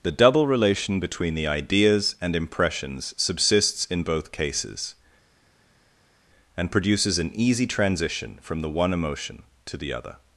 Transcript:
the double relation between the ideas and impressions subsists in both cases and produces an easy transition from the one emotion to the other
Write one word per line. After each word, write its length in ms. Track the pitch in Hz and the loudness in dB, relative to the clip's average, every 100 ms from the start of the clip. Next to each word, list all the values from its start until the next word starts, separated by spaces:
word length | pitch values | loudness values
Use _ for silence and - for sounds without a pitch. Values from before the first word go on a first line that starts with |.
the 80 | 90 | -4
double 360 | 76 120 147 147 | 4 6 6 2
relation 520 | 127 104 98 - 98 | 4 4 2 0 -2
between 360 | 85 - 85 | -2 -2 -2
the 100 | 80 | 0
ideas 680 | 76 76 71 98 104 104 101 - | 0 -2 2 4 6 4 0 -4
and 120 | 90 | -2
impressions 800 | 82 80 - 85 - 69 67 - - | -2 -2 0 0 0 -8 -8 -10 -4
subsists 640 | - 85 - 104 - - - | -4 0 4 4 2 -2 -4
in 120 | 87 | -2
both 300 | 82 80 - | 0 -2 -4
cases 640 | - 73 67 - 50 - - _ _ _ _ _ _ _ _ _ _ _ _ _ _ _ - | -4 -4 -4 -8 -10 -12 -12 _ _ _ _ _ _ _ _ _ _ _ _ _ _ _ -6
and 140 | 87 | 0
produces 480 | 104 95 101 104 85 | 0 2 2 0 -2
an 120 | 80 | -2
easy 320 | - 120 120 123 | 0 0 2 0
transition 720 | - 98 87 82 - 57 50 | 0 0 0 -2 -4 -10 -14
from 220 | - 82 | -8 -6
the 60 | 78 | -4
one 240 | 78 90 | 0 0
emotion 500 | 90 78 71 - - - _ - | 0 -2 -4 -10 -14 -20 _ -14
to 100 | 71 | -10
the 160 | 71 | -6
other 240 | 62 - - _ | -8 -10 -18 _